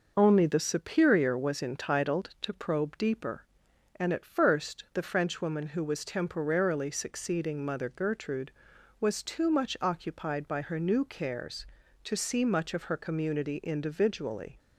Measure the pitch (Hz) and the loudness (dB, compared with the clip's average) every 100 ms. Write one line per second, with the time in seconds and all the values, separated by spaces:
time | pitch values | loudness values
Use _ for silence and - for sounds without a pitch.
0 | _ - 208 202 165 151 - 170 - - | _ 6 8 8 6 2 0 -4 -2 4
1 | 320 196 127 123 139 139 131 127 - 143 | 6 6 4 2 -2 -2 -4 -6 0 2
2 | 143 156 190 - - 196 - 151 151 - | 2 0 -2 -10 -10 -8 -2 0 0 -2
3 | 220 220 120 - _ _ _ _ _ - | -2 -2 -6 -8 _ _ _ _ _ -2
4 | 180 170 - - 285 151 - - - - | 0 0 -2 4 4 4 0 -14 -6 -6
5 | - 190 175 - 165 156 151 160 151 147 | -2 0 0 -2 -4 -4 -4 -4 -2 -4
6 | - 190 175 170 151 165 190 151 139 - | -2 -2 -2 -2 0 2 2 0 -2 -4
7 | - - - 170 160 147 143 139 127 - | -8 -8 -4 -2 -2 -2 -4 -2 -4 -2
8 | 196 214 - 131 139 _ - - - _ | -2 -2 -4 -4 -6 _ -20 -20 -20 _
9 | 214 - - - 330 302 254 - 185 170 | -2 -2 -8 -2 2 2 0 -2 -2 -2
10 | - - 160 147 147 143 143 160 170 240 | -6 -6 -4 -4 -2 -6 -4 -2 2 2
11 | 277 - 143 120 - - - - _ _ | 0 -4 -4 -4 -8 -12 -14 -20 _ _
12 | - 208 - 247 247 175 160 170 - 165 | -6 -4 -2 0 2 2 0 -6 -4 -6
13 | - 160 156 147 143 147 - 151 151 156 | -2 -2 0 0 -2 -4 -4 -4 -4 2
14 | 214 - 135 107 - - _ | 0 2 -6 -6 -10 -14 _